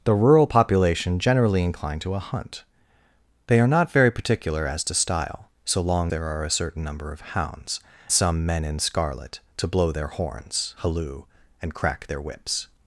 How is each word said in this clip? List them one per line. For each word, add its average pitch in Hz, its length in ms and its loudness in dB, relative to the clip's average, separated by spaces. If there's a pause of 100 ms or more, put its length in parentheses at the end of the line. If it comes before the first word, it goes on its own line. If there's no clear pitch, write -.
The 110 120 4
rural 143 320 8
population 92 720 4
generally 113 440 4
incline 78 360 -4
to 95 160 -6
a 98 40 -4
hunt. - 440 -10 (840)
They 117 120 6
are 117 80 4
not 160 240 2
very 127 180 6
particular 80 560 -2
as 71 180 -6
to - 100 -6
style, - 560 -4 (140)
so - 180 -2
long 87 300 0
there 80 160 -4
are 78 200 -4
a 76 60 -6
certain 82 320 -4
number 76 280 -8
of 76 100 -12
hounds, - 600 -8 (300)
some 85 340 2
men 82 200 -2
in 76 140 -4
scarlet, 69 600 -6 (180)
to - 100 -4
blow 85 260 2
their 76 160 -4
horns, - 680 -8
halloo, 80 460 -4 (360)
and 85 140 -8
crack - 320 -4
their 73 140 -8
whips. - 460 -8 (200)